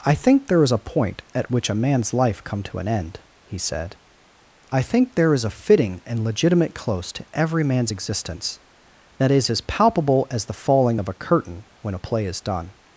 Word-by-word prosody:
"I 140 +2 +4
think 270 - +4
there 170 -7 +5
is 135 - +4
a 120 - +3
point - - -3
at - - -3
which 120 -3 0
a 100 - -1
man's 120 -1 +1
life 120 -4 +1
come 100 -2 -6
to 90 -1 -9
an 95 - -6
end," 105 -7 -4 0.2
he - - -11
said. - - -4 0.7
"I 130 0 +2
think 250 - +1
there 165 -2 +4
is 135 -5 +2
a 110 - -2
fitting 100 - +2
and 115 -1 -4
legitimate 160 +10 +2
close 90 -7 -5
to - - -10
every 160 +1 0
man's 125 -5 +1
existence, 100 -3 -4 0.6
that 135 +1 +3
is 135 -4 +5
as 115 -1 +1
palpable 165 -11 +3
as 120 -5 -2
the 110 - -8
falling 130 -5 +2
of 100 - -5
a 95 - -5
curtain 105 - -2 0.2
when 105 -3 -6
a 90 - -8
play 110 -1 -3
is 95 +1 -4
done. 95 -3 -6
120 Hz, 210 wpm, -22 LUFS, 105-150 Hz, 0.7 s, there